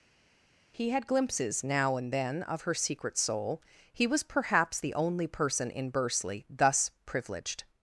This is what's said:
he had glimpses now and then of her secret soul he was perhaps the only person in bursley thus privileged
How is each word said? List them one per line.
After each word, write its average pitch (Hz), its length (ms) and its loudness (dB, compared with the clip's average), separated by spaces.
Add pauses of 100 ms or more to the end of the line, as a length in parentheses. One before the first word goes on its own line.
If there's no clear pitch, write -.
(760)
he 233 140 0
had 262 180 0
glimpses 254 580 0
now 135 340 2
and 127 180 -2
then 135 300 0
of 160 180 -4
her 170 120 -2
secret - 440 -2
soul 110 440 -2 (300)
he 240 160 2
was 285 160 2
perhaps 202 560 2
the - 160 -4
only 170 340 0
person 135 440 -2
in 131 180 -4
bursley 120 580 -2
thus - 440 4 (160)
privileged - 580 -6 (180)